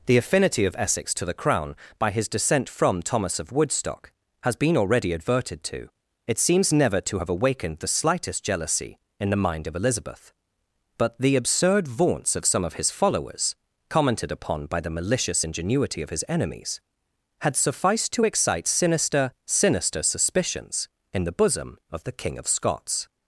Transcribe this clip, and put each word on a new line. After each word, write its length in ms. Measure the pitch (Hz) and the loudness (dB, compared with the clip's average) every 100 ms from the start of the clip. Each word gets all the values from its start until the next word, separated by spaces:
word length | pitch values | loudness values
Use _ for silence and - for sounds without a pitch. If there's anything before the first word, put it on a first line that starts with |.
| - | 4
The 100 | 123 | 4
affinity 480 | - 190 190 - | 4 4 4 2
of 100 | 95 101 | 0 0
Essex 360 | 101 - - | -2 -2 -2
to 100 | - | -4
the 80 | 85 | -4
crown 420 | - 151 107 76 71 - _ | -2 0 0 -2 -12 -20 _
by 100 | 107 | -2
his 180 | 104 104 | 0 -2
descent 400 | 107 - 147 - | -2 2 0 0
from 360 | - 147 92 | 0 2 2
Thomas 360 | - 117 95 - | -2 -2 -2 -4
of 120 | 82 | -4
Woodstock 600 | 131 156 - 80 - - _ _ _ | 0 0 0 -4 -10 -16 _ _ _
has 120 | 127 | -4
been 200 | 113 151 | 0 2
already 380 | 160 98 120 95 | 4 4 2 2
adverted 500 | 82 - 123 - 80 | -2 0 -2 -2 -10
to; 240 | - 64 58 _ _ _ | -10 -10 -14 _ _ _
it 140 | - 117 | -4 0
seems 340 | - 180 190 | 4 4 4
never 280 | 151 127 95 | 4 4 2
to 180 | - 95 | 0 -4
have 120 | 87 | -2
awakened 500 | 90 131 131 87 78 | 0 0 0 -6 -6
the 140 | - | -4
slightest 520 | - 156 175 - - | 0 0 -2 -4 -6
jealousy 520 | - 92 78 - 57 - _ _ | -4 -4 -2 -4 -4 -14 _ _
in 100 | 101 | 0
the 140 | 101 | 2
mind 240 | 95 80 78 | 0 -2 -6
of 80 | |
Elizabeth; 560 | 82 120 110 - - - _ _ _ _ _ _ - | -2 0 -2 -6 -16 -20 _ _ _ _ _ _ -2
but 220 | 117 - | -2 2
the 160 | 131 | 2
absurd 540 | 135 120 - 180 202 156 | 4 2 2 4 4 0
vaunts 480 | 113 170 78 - 90 | 0 2 2 -2 -2
of 80 | |
some 180 | - 107 | 0 0
of 120 | 87 | 0
his 160 | - - | -2 -4
followers, 680 | - 196 104 65 - - - _ _ _ | 2 2 2 -4 -4 -6 -6 _ _ _
commented 420 | 160 143 107 87 | 2 2 2 -4
upon 360 | 76 - 78 73 | -6 -4 -4 -2
by 120 | 85 | -4
the 160 | 82 | -2
malicious 500 | 82 90 127 - - | -4 -2 0 0 -2
ingenuity 600 | 80 82 85 135 120 - | -2 -4 0 0 0 -4
of 80 | 73 | -6
his 160 | 80 - | -6 -2
enemies, 540 | 165 92 57 - - _ _ _ _ _ _ | -2 -2 -4 -10 -10 _ _ _ _ _ _
had 160 | 156 127 | -2 0
sufficed 560 | - - 185 220 - | -2 2 0 2 -2
to 140 | - | 0
excite 420 | 226 - - 87 - | 2 2 0 0 0
sinister 680 | - 175 165 - 147 131 _ - | 0 2 2 2 0 0 _ -4
sinister 560 | - 202 101 - 78 | 2 2 2 0 -2
suspicions 840 | - - - 190 175 - 50 - - _ _ | -2 0 0 0 -2 -6 -6 -8 -8 _ _
in 120 | 98 | -2
the 140 | 85 82 | -2 2
bosom 400 | 107 80 64 - _ | 2 2 -6 -14 _
of 100 | 82 | -10
the 140 | - - | -10 -6
king 200 | - 64 | -6 -4
of 120 | - | -4
Scots. 600 | - 113 73 - - - _ | 0 0 -2 -4 -6 -6 _